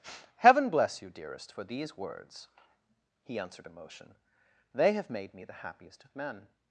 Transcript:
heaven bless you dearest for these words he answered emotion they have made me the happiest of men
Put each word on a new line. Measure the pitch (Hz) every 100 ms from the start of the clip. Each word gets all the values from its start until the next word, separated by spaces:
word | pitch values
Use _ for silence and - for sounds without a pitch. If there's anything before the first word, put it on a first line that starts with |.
| - - - _
heaven | 233 269 262
bless | 156 107 -
you | 95
dearest | 87 78 65 -
for | -
these | 95 123 151 -
words | 92 50 - - - - - _ _ _ _ _
he | - 113
answered | 90 -
emotion | 82 85 80 - - 104 _ _ _ _ _
they | 120 175
have | 214 180
made | 113 98
me | 95
the | 92
happiest | - 90 - 85 -
of | -
men | 139 202 98 101 _ _